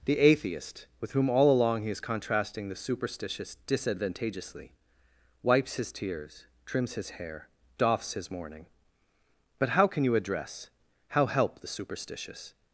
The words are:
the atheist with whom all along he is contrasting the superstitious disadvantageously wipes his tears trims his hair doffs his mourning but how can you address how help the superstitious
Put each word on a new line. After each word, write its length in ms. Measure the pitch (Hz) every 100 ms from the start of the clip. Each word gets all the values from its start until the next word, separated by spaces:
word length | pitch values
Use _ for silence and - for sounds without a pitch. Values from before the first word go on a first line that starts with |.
the 120 | - 143
atheist 680 | 143 151 101 78 - - - _
with 120 | 113
whom 180 | 139 135
all 220 | 123 143
along 320 | 127 117 113
he 60 | 107
is 100 | 98
contrasting 680 | - 110 - 107 104 - 101
the 60 |
superstitious 800 | 92 - 127 117 - 98 - 101 - -
disadvantageously 1040 | 135 123 95 98 - 113 95 - 73 67 _ _ _ _ _ _ _
wipes 320 | 120 127 131
his 160 | - 117
tears 540 | - 101 82 76 - - _
trims 280 | - 131 123
his 180 | - 95
hair 380 | - 85 78 - _ _ -
doffs 360 | 117 110 -
his 180 | 104 87
mourning 360 | 90 80 78 80 _ _ _ _ _ _ _ _ _
but 120 | 127
how 160 | 156 196
can 180 | -
you 120 | 131 113
address 540 | 98 90 - - - _ _ _ _
how 180 | 147 127
help 340 | 135 123 -
the 80 | -
superstitious 840 | - 101 - - - - - - _ _